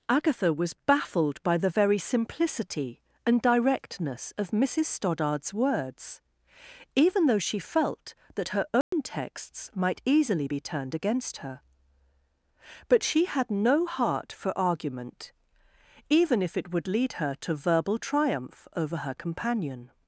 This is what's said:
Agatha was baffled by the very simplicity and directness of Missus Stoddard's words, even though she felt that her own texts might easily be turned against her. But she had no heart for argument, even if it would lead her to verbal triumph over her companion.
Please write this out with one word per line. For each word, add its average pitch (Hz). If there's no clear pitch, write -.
Agatha 247
was 160
baffled 175
by 175
the 180
very 202
simplicity 220
and 240
directness 240
of 208
Missus 269
Stoddard's 151
words, 202
even 339
though 220
she 202
felt -
that 180
her 202
own 262
texts -
might 185
easily 240
be 143
turned 135
against 226
her. 131
But 240
she 320
had 277
no 240
heart 214
for -
argument, 147
even 302
if 180
it 170
would 175
lead 233
her 143
to 170
verbal 165
triumph 226
over 160
her 135
companion. 165